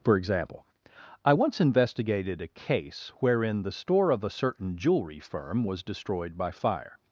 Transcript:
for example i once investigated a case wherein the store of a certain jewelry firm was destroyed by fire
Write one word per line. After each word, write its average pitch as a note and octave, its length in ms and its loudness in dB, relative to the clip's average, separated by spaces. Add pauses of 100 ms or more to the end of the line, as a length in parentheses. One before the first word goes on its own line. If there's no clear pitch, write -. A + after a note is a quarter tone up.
for G#2+ 140 6
example F#2 480 -2 (580)
i D3 100 6
once A#3+ 280 2
investigated G#2+ 800 2
a E2+ 60 -6
case - 720 -6
wherein A2+ 440 2
the F#2 100 -4
store F#3 380 0
of G#2+ 120 0
a G2+ 80 -2
certain F#2+ 460 -4
jewelry F2 420 0
firm E2+ 460 -4
was F#2+ 180 -2
destroyed F2 560 -6
by F2 140 -2
fire - 480 -4 (120)